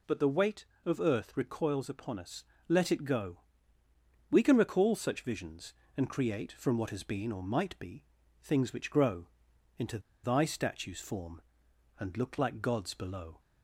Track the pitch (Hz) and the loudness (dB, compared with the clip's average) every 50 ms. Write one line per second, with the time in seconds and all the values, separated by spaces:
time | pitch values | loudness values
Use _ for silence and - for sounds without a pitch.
0 | _ - 156 143 147 139 139 165 196 214 208 - - _ _ _ _ 170 165 - | _ -2 0 2 4 4 4 4 2 2 0 -6 -18 _ _ _ _ -2 0 2
1 | - 165 135 110 101 - - 139 127 - - - 170 151 143 139 123 - 131 - | 4 4 4 4 0 -2 -4 -4 -4 -4 -2 -2 0 0 0 0 -2 -6 -10 -8
2 | - - 120 92 87 - - - - _ _ _ _ - 165 180 175 - 170 - | -6 -8 -6 -6 -8 -12 -16 -18 -18 _ _ _ _ 2 2 2 4 2 0 -2
3 | 147 131 139 113 101 90 87 - _ _ _ _ _ _ _ _ _ _ _ _ | 0 -2 0 0 -2 -6 -10 -14 _ _ _ _ _ _ _ _ _ _ _ _
4 | _ _ _ _ _ _ - 339 330 - 277 233 196 - - 185 196 226 214 - | _ _ _ _ _ _ 4 6 8 8 8 6 6 4 4 4 4 4 4 0
5 | - - - - - 127 110 92 95 80 80 82 - - _ _ _ _ _ - | -2 -4 -4 -4 -4 -6 -6 -4 -6 -12 -12 -14 -16 -18 _ _ _ _ _ -2
6 | 131 - - - 131 113 104 104 - - - - - 143 120 117 110 - 104 95 | -2 -2 0 -2 0 0 -2 -4 -8 -10 -12 -2 0 2 2 2 0 -2 -4 -10
7 | - - 113 98 104 120 107 95 90 95 117 151 202 180 - _ - 87 90 139 | -6 -6 -4 -4 -4 -4 -4 -4 -4 -2 0 0 0 -2 -6 _ -12 -14 -14 -16
8 | _ _ _ _ _ _ _ _ _ - 160 135 127 113 - 120 - - - 147 | _ _ _ _ _ _ _ _ _ 0 2 2 2 0 -4 -8 -10 0 4 4
9 | 139 120 92 87 85 _ _ _ _ _ _ _ _ _ _ - 123 - - 104 | 4 4 2 -4 -10 _ _ _ _ _ _ _ _ _ _ -6 -6 -6 -6 -10
10 | - _ _ _ - 123 123 139 160 160 - - - 98 - - - - 87 - | -12 _ _ _ -2 0 2 2 2 0 -2 -4 -4 -4 -4 -6 -10 -10 -10 -12
11 | - - - 98 85 85 82 78 _ _ _ _ _ _ _ _ _ _ _ - | -8 -8 -8 -8 -6 -10 -12 -14 _ _ _ _ _ _ _ _ _ _ _ -8
12 | 107 95 85 110 123 - - - 139 120 - 110 - 127 120 110 92 - - - | -8 -6 -4 -4 -4 -4 0 -2 -2 -2 -2 -4 -2 -2 -2 -2 -4 -8 -10 -8
13 | 95 92 95 95 85 82 80 - _ _ _ _ | -8 -8 -6 -8 -10 -12 -16 -20 _ _ _ _